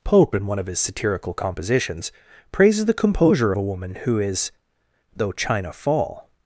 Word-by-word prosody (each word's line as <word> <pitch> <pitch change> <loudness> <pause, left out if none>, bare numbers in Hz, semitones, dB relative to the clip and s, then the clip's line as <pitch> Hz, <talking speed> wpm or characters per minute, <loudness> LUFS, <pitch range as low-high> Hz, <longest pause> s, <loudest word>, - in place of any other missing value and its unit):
Pope 190 - +5
in 100 0 -1
one 100 0 -3
of 95 - -5
his 90 -3 -2
satirical 95 -2 -2
compositions 95 +8 -2 0.4
praises 215 +2 +5
the 230 - +3
composure 165 - +3
a 100 - -1
woman 95 -1 -6
who 120 -1 -1
is 100 -3 -1 0.7
"Though - - -2
china - - -2
fall." 60 - -3
100 Hz, 160 wpm, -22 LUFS, -, 0.7 s, Pope